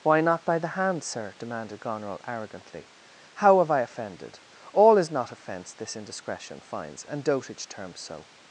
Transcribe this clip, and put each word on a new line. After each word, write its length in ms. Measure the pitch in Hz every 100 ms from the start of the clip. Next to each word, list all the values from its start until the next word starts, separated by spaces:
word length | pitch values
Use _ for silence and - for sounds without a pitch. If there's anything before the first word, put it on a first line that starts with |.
"Why 160 | 156 156
not 260 | 165 165
by 120 | - 165
the 120 | 165
hand, 340 | 190 190 170
sir?" 300 | - 120 104 -
demanded 420 | 117 117 110 104
Goneril 400 | 120 107 104 92
arrogantly. 640 | - 117 107 92 - 82 - - - - -
"How 240 | - 208 190
have 100 | 160
I 120 | 143
offended? 580 | 117 - 107 90 60 - - - -
All 240 | 180 220 208
is 140 | 160
not 200 | 147 117
offence 420 | 117 - 92 90
this 220 | - 110
indiscretion 640 | 110 104 - - 92 - 71
finds 440 | - 107 76 69
and 180 | - 147
dotage 440 | 139 135 117 110 -
terms 320 | - 92 82
so." 280 | - 78 78 - -